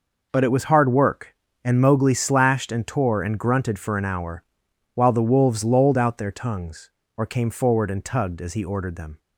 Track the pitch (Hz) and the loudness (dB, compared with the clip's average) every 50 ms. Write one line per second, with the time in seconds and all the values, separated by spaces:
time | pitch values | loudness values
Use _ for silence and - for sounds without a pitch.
0 | _ _ _ _ _ _ - 131 131 120 127 131 - - 156 151 143 127 120 135 | _ _ _ _ _ _ 0 0 2 2 0 -2 0 2 4 4 4 4 4 4
1 | 139 104 - _ - - _ _ _ _ _ _ _ 123 123 123 131 135 147 139 | 4 2 0 _ -14 -20 _ _ _ _ _ _ _ 0 2 4 6 6 4 4
2 | 135 135 127 - - - 135 131 131 131 135 127 - - 113 117 107 - - 147 | 4 2 2 0 -2 0 2 4 4 4 2 0 -4 -6 -6 -6 -6 -4 -2 -2
3 | 135 123 110 101 82 104 110 98 - 117 123 131 120 123 104 95 - - 104 101 | 0 0 0 0 -2 -2 -4 -2 0 0 0 0 0 -2 -6 -6 -4 -4 -4 -2
4 | 98 98 92 90 87 85 85 87 _ _ _ _ _ _ _ _ _ _ _ 123 | -2 -4 -4 -6 -6 -8 -12 -14 _ _ _ _ _ _ _ _ _ _ _ 2
5 | 123 123 113 120 113 113 127 135 135 131 113 107 107 113 123 127 135 143 135 127 | 2 4 4 2 2 2 4 4 4 2 2 0 0 2 2 4 4 4 2 2
6 | 120 120 117 - 107 101 - - - 123 107 92 87 80 76 - - _ _ _ | 0 -2 -4 -4 -8 -8 -8 -8 -8 -6 -6 -6 -8 -10 -12 -16 -20 _ _ _
7 | _ _ _ - 110 - - 127 117 113 - - 131 123 117 110 107 92 98 98 | _ _ _ -8 -8 -4 -2 -2 -2 -2 -2 0 0 0 2 2 0 -2 -4 -8
8 | - - - 127 104 90 87 82 87 87 - 110 95 82 101 98 90 92 85 85 | -6 -4 -4 -4 -2 -4 -6 -8 -10 -8 -6 -6 -6 -6 -6 -6 -6 -8 -10 -10
9 | 82 78 73 _ _ _ _ | -12 -14 -16 _ _ _ _